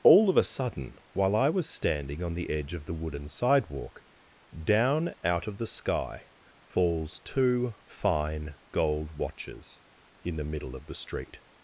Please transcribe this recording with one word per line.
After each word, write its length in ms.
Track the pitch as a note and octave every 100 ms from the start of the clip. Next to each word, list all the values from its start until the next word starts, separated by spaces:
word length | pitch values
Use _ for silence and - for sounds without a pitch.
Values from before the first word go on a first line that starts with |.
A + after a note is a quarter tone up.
"All 260 | B2+ F3+ G#3+
of 80 | C#3+
a 60 |
sudden, 540 | - - B2+ - B1+ - -
while 220 | F#2+ G2
I 140 | G#2 C#3
was 200 | F#3+ -
standing 540 | - E2+ D2+ C#2 D2+
on 100 | E2+
the 160 | E2 -
edge 240 | D#2 C#2+
of 120 | E2+
the 80 | D2
wooden 360 | D#2+ D#2+ C#2 D2
sidewalk, 760 | - B2 C#3 - C#2 A#1+ - - - - - - D#2+
down 500 | D#2+ G#2 B2+ D3+ E3+ -
out 240 | F2 F2 G#2+
of 100 | G2+
the 100 | A2+
sky 640 | - - E2 B1 A1+ - - - -
falls 580 | - - F2 E2 D#2 -
two 580 | - C3+ C3 B2 A#2+ -
fine 680 | - - G2+ D#2 D2+ D#2 D2+ - -
gold 420 | F#2 D#2 D2+ D#2
watches 680 | D2+ C#2+ - - A1+ - - - - - -
in 140 | F#2+ D#2
the 80 |
middle 300 | D2+ D2+ C#2
of 140 | C2 C#2+
the 80 |
street. 460 | C#2+ - C#2 C2 - - -